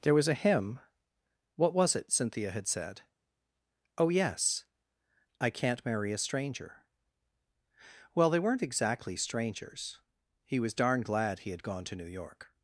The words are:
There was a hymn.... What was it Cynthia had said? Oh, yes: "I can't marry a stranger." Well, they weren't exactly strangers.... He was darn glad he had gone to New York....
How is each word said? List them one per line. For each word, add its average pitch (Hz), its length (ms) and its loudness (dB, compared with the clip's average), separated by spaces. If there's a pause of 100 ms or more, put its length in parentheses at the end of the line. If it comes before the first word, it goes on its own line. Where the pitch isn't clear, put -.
There 151 120 4
was 147 140 6
a 160 60 2
hymn.... 127 460 2 (760)
What 165 180 4
was 185 200 4
it - 160 -2
Cynthia 110 420 -2
had 98 140 -6
said? 87 360 -6 (960)
Oh, 165 100 4
yes: 175 560 0 (760)
"I 120 100 2
can't 123 340 -2
marry 107 280 -2
a 104 60 -4
stranger." - 680 -6 (1300)
Well, 165 160 6
they 170 100 4
weren't 240 220 0
exactly 117 540 -2
strangers.... - 840 -6 (440)
He 135 140 -4
was 113 160 -2
darn 127 280 2
glad 107 380 0
he 101 100 -8
had 87 120 -8
gone 92 220 -6
to 92 120 -8
New 87 100 -10
York.... 87 480 -14 (100)